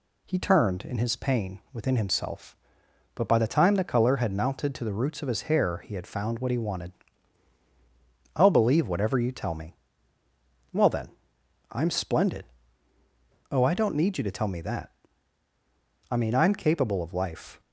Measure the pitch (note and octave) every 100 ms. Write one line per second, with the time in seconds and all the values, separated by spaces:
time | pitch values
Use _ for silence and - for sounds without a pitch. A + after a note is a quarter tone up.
0 | _ _ _ F3+ - F#3 G#2+ F#2 - A#2+
1 | A#2+ - - B2+ F#2+ F#2+ _ A#2+ C3+ B2+
2 | G2 - F#2 - - _ _ _ _ _
3 | _ - A#2 A2+ A2 - F3+ G3 F#3 B2
4 | A#2 C3 A#2 G2 A#2 B2+ C#3+ C3 A2+ G2+
5 | C#3 - C#3 A2 - D#3 F#2+ F2 - G2
6 | F2+ G#2 A2 A#2 B2+ B2 G#2+ F#2 F2 _
7 | _ _ _ _ _ _ _ _ _ _
8 | _ _ _ - G3 B2 A2+ D#3 A2+ F2
9 | G#2+ B2+ A#2+ B2 G2 D#2+ D#2+ _ _ _
10 | _ _ _ _ _ _ _ F#3 G#3 D2
11 | C2 - _ _ _ _ _ A2 E3 -
12 | - A#2+ G3 - - _ _ _ _ _
13 | _ _ _ _ _ C3+ B2+ F3+ A3 D3
14 | F#3 F#3+ G#2 - G#2 F2 E2 A2 - _
15 | _ _ _ _ _ _ _ _ _ _
16 | _ A#2+ A2 A#2+ F3 G3+ D3+ D#3+ A#2+ G2
17 | E2+ F#2 F#2 D#2+ - - _